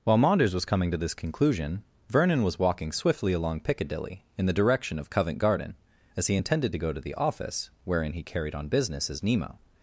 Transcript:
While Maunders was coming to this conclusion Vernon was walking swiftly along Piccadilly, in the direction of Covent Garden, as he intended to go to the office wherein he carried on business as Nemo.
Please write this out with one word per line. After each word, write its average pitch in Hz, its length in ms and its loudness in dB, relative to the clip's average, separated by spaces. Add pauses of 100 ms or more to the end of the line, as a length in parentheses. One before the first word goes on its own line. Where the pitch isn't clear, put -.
While 110 140 4
Maunders 135 380 4
was 90 100 -2
coming 92 240 2
to 82 80 0
this 80 160 -2
conclusion 87 720 -2 (260)
Vernon 151 340 2
was 90 140 0
walking 87 340 0
swiftly 110 420 0
along 82 260 -2
Piccadilly, - 680 -6 (100)
in 92 120 0
the 92 60 2
direction 104 440 2
of 76 140 -8
Covent 85 260 0
Garden, 104 380 0 (400)
as - 120 0
he 98 100 2
intended 127 400 0
to - 60 -4
go 80 140 -2
to 73 80 -6
the 73 140 -8
office - 560 -4 (140)
wherein 80 280 2
he 82 120 -6
carried 76 320 -4
on 73 120 -6
business 78 400 0
as 71 140 -8
Nemo. 101 380 0 (220)